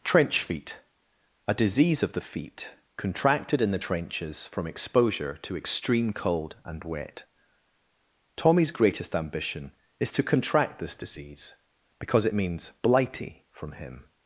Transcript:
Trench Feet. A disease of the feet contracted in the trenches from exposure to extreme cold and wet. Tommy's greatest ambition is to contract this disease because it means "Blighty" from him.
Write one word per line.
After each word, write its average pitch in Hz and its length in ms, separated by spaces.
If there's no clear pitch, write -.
Trench - 400
Feet. - 380
A 110 60
disease 131 500
of 92 100
the 90 80
feet - 540
contracted 135 640
in 104 100
the 92 80
trenches 85 720
from 90 180
exposure 80 800
to 95 120
extreme 117 580
cold 82 500
and 82 200
wet. 80 400
Tommy's 165 360
greatest - 420
ambition 78 580
is - 120
to - 100
contract - 560
this 82 160
disease - 640
because 107 260
it 107 80
means 92 400
"Blighty" 123 680
from - 220
him. 64 320